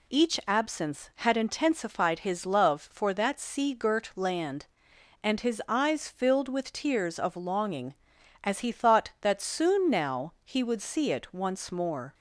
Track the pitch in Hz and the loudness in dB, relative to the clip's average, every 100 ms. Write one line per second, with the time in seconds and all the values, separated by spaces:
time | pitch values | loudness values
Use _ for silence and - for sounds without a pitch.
0 | _ 269 330 - - 208 226 - 151 147 | _ 2 4 2 2 0 0 -4 -4 -4
1 | - - 233 226 220 - 320 320 220 - | -12 -2 0 2 0 2 2 2 -6 0
2 | 170 165 202 175 185 196 180 147 - - | 0 0 -2 -4 0 4 4 4 -6 -2
3 | 202 190 233 285 - - 277 247 220 220 | -2 2 0 -2 -8 -2 -2 0 0 0
4 | - - 185 180 156 143 - _ _ _ | -4 -4 -2 -2 -4 -6 -12 _ _ _
5 | - _ 214 214 247 214 - 233 294 311 | -20 _ -2 0 -2 -4 -2 0 0 0
6 | - - 254 269 269 269 - - 302 240 | -6 0 2 2 2 -4 -6 -6 -2 0
7 | 175 - 175 175 180 196 214 147 123 - | -2 -2 -4 -4 -4 -2 -2 -6 -8 -14
8 | _ _ - _ 202 196 240 - 233 220 | _ _ -20 _ -4 -2 -4 2 6 6
9 | - _ 208 202 - - 330 392 359 196 | 4 _ 0 0 -4 0 2 4 4 2
10 | 143 131 185 _ - 262 240 226 - - | 0 -2 -6 _ -6 -4 -2 -2 -4 -2
11 | 269 131 - 180 190 190 - 175 175 143 | 0 -2 -4 -4 -4 -4 -6 -4 -2 -4
12 | 127 _ | -8 _